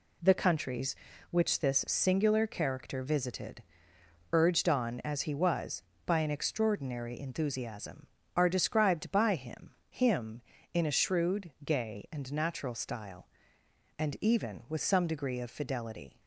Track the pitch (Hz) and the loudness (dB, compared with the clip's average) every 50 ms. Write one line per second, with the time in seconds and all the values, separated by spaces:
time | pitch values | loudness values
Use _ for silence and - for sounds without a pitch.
0 | _ _ _ _ 170 185 185 - - 190 165 156 - - 127 127 135 - - - | _ _ _ _ 4 4 4 6 4 2 2 2 -2 -4 -4 -4 -4 -6 -8 -10
1 | - - - - - _ - 175 170 - - - - 160 151 - - - - - | -16 -20 -20 -20 -14 _ 2 2 2 2 0 0 2 2 2 2 -2 -2 -4 0
2 | - 190 185 190 202 214 214 220 220 214 - - 165 135 131 127 - - - 131 | 2 2 2 4 4 4 4 2 0 -2 -2 -2 0 0 0 -4 -6 -6 -6 -6
3 | 131 131 156 143 123 127 - - 113 - - - - _ - _ _ - - - | 0 0 0 0 0 -2 -6 -6 -10 -10 -10 -14 -18 _ -20 _ _ -20 -20 -20
4 | - - - _ _ - - 165 160 175 175 - - 180 147 131 117 117 120 123 | -20 -20 -20 _ _ 0 4 4 4 4 4 2 2 2 2 2 0 -2 -4 -4
5 | - 151 147 139 - 160 143 139 180 180 139 113 - - - - _ _ _ _ | -4 -4 -4 -2 -2 -4 0 2 2 2 2 0 -4 -6 -8 -12 _ _ _ _
6 | _ - 170 160 156 151 147 139 - - - - 220 220 208 156 139 127 123 120 | _ 0 0 2 2 0 -2 -2 -2 -4 0 0 2 2 2 0 -2 -4 -4 -4
7 | 120 117 123 - 139 131 123 - 156 147 - 131 120 113 107 104 - - - - | -4 -6 -6 -6 -8 -6 -2 0 0 0 0 -2 -6 -6 -6 -8 -10 -12 -12 -14
8 | - - _ _ _ _ _ 175 180 175 165 185 - - - 220 214 196 175 156 | -18 -20 _ _ _ _ _ 2 4 4 4 2 0 2 2 4 4 4 2 2
9 | - - - 196 226 226 190 131 123 123 - - - - - _ _ _ - - | -2 0 2 2 2 2 0 0 -4 -10 -12 -12 -16 -20 -20 _ _ _ -2 2
10 | 254 254 185 127 110 110 110 123 _ _ - - - _ - 170 165 151 135 - | 4 4 4 2 0 -4 -10 -12 _ _ -20 -20 -20 _ 0 0 2 2 2 0
11 | - - 190 175 170 175 190 208 190 165 _ _ 147 - 156 131 117 110 107 104 | 0 2 2 2 2 2 0 -2 -4 -8 _ _ -2 0 0 0 0 -4 -8 -10
12 | - _ - 147 135 127 143 151 156 170 - - - 127 117 - - - 131 113 | -10 _ -6 -6 -6 -4 -2 -2 -2 -2 -4 -4 -6 -6 -6 -6 -6 -6 -6 -6
13 | 107 98 90 92 - _ _ _ _ _ _ _ _ _ _ _ _ _ _ - | -6 -10 -12 -14 -18 _ _ _ _ _ _ _ _ _ _ _ _ _ _ -4
14 | 156 147 - - - 214 233 208 131 110 98 - 117 - 156 156 - - 196 185 | -2 -2 -2 0 2 2 2 2 0 -4 -6 -10 -8 -6 -6 -4 0 2 2 2
15 | 180 165 165 143 143 131 127 123 123 120 - - 139 123 131 120 117 113 110 87 | 2 0 -2 -2 -2 -4 -2 -4 -6 -8 -6 -8 -4 -4 -2 -4 -4 -6 -8 -10
16 | 73 65 _ _ _ | -12 -14 _ _ _